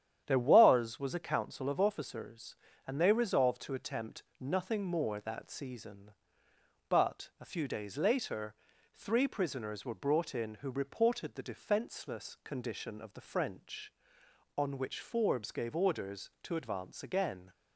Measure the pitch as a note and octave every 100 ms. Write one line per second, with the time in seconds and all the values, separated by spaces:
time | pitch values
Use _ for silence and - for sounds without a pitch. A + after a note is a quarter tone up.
0 | _ _ - C3+ B2 G3 G3+ B2+ A2+ -
1 | C3+ E3+ - C3 A2 - C3+ C#3+ G#3 -
2 | C3+ A#2 A2 A2+ - - _ _ - C#3
3 | F3+ A3 A3 E3+ B2+ B2 - C3 - C3+
4 | A2 - _ _ C3 F3+ - G#3+ F#3+ E3+
5 | A#2+ G#2+ A2 A2 - - C3+ A#2+ A2+ G2+
6 | G#2 - _ _ _ _ _ _ _ F3
7 | A#2 - - _ C3+ F3 C3+ A2+ G#2 G#2+
8 | F#3 C4 - A2 G#2+ - _ _ _ _
9 | - A3+ C4+ - F3+ C3 A2 G#2+ B2+ G2+
10 | C#3+ D3+ E3+ B2+ A2 G#2+ C#3 B2 C3+ -
11 | A3+ A#3+ D#3 - B2 A2+ - G#3 A#3+ -
12 | - A2+ - - - C3 A#2 G#2 B2 G#2+
13 | G#2+ - - F#3+ C3+ F2+ - - - _
14 | _ _ _ _ _ - C#3+ C3+ C3+ -
15 | - A#3 G#3 B2+ G2+ - A#2 A#2+ F#3+ A#2+
16 | G2 G2+ - _ - E3 A2+ F#2+ F#2 -
17 | A#2 F#3 E3+ F#2 F#2 _ _